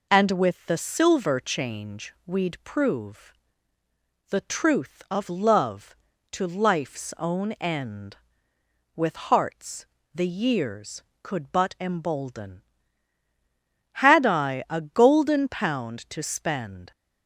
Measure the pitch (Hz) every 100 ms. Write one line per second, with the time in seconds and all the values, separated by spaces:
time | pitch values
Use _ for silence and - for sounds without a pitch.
0 | _ 196 202 180 185 - - 165 - -
1 | 330 320 175 131 - - 127 110 104 104
2 | - _ - 190 180 - - 294 277 135
3 | 104 107 - _ _ _ _ _ _ _
4 | _ _ _ 196 _ - 330 247 131 _
5 | - 196 202 175 214 208 127 101 - _
6 | _ _ _ - 185 185 214 175 127 -
7 | - - 165 180 196 - 175 156 123 104
8 | 101 - _ _ _ _ _ _ _ -
9 | 160 - - 233 139 _ - - - _
10 | _ 151 180 175 247 226 127 101 104 -
11 | _ _ - 185 135 180 190 - 185 175
12 | 165 147 135 120 101 92 _ _ _ _
13 | _ _ _ _ _ _ _ _ _ -
14 | 269 320 254 165 139 131 - 165 151 -
15 | 247 302 294 294 277 - 185 139 117 117
16 | - - 151 - 170 143 107 92 87 _
17 | _ _